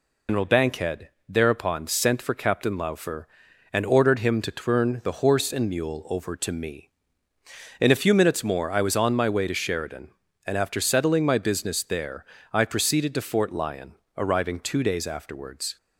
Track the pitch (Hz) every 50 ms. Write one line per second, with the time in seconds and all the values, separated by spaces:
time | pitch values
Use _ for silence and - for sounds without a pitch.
0 | _ _ _ _ _ - 107 104 98 92 120 123 131 127 - - 87 82 78 -
1 | 90 - _ _ _ - 98 113 113 117 120 - - 92 85 78 80 80 - -
2 | - 123 123 123 - - 123 - - 113 98 - - 113 101 87 85 80 78 -
3 | - 87 80 78 76 _ _ _ - _ _ _ _ _ - 104 104 101 127 131
4 | 135 135 135 117 110 120 117 113 104 - - - - 123 120 120 117 120 123 120
5 | _ 95 90 - - 135 139 131 - - - 135 120 104 90 85 80 80 78 76
6 | - - 92 90 - - 87 - - - 87 82 80 78 71 73 - _ _ _
7 | _ _ _ _ _ _ _ _ _ - - - - - - - 120 123 131 -
8 | - 190 208 196 185 170 - - - 107 95 87 82 82 95 101 101 98 - 107
9 | 110 117 120 120 117 113 104 101 95 90 90 - - - 90 82 78 - - 64
10 | 69 78 _ _ _ _ _ _ _ - 98 98 101 - - 101 - - - 127
11 | 135 160 160 160 156 147 131 113 95 110 101 - - 101 85 - - _ 92 85
12 | 78 69 67 67 _ - - - - _ - 107 113 - - 110 - - 151 151
13 | 147 147 135 131 - - - 110 107 98 90 85 80 76 69 67 65 76 78 _
14 | _ _ _ - 101 95 92 92 90 90 87 87 - - - 139 131 110 92 87
15 | 80 85 78 71 - - 76 67 69 65 67 _ - - - _ _ _ _